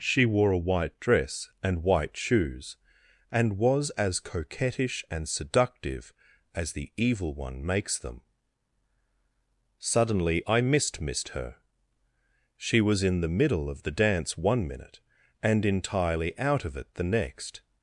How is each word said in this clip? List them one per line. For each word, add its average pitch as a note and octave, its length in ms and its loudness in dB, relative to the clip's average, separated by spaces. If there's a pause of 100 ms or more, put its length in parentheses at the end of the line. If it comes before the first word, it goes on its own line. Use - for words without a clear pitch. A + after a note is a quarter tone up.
She - 240 2
wore G#2 260 4
a F2+ 140 0
white F2 340 0
dress - 520 0 (100)
and F2+ 220 0
white E2 340 2
shoes, C#2+ 580 0 (560)
and A#2 240 2
was C3+ 360 2
as G2 280 0
coquettish - 920 -4
and D#2+ 180 -4
seductive C#2+ 840 -2 (440)
as F2 160 -4
the C#2+ 260 -8
evil G2+ 380 0
one C2+ 280 -8
makes F#2 360 -2
them. A#1+ 220 -12 (1600)
Suddenly F#2 680 2
I A2+ 140 2
missed C#3 400 0
missed C#2 300 -6
her. B1 260 -8 (1000)
She - 240 2
was G#2 220 2
in F2+ 200 2
the E2 120 0
middle F#2 340 0
of C#2 140 -10
the - 80 -6
dance F#2 460 0
one F#2+ 320 0
minute - 320 -14 (420)
and A2 220 4
entirely F2 760 0
out C#3+ 260 -2
of C#2 120 -6
it - 180 -12
the F2 100 -4
next. F2+ 580 -4 (200)